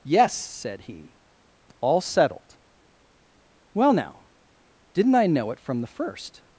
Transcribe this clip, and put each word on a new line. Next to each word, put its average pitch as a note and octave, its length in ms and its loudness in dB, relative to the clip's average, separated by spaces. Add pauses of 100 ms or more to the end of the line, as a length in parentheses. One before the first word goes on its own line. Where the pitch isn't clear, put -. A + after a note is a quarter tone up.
"Yes," F#3 300 4
said - 480 -12
he; D#2+ 360 -18 (640)
"all D#3 220 0
settled." - 560 0 (1160)
"Well C4 200 4
now! - 340 -4 (680)
didn't B3+ 220 4
I A3 120 4
know B2 240 0
it - 80 -12
from A#2+ 220 -6
the A#2+ 60 -8
first?" - 540 -12 (160)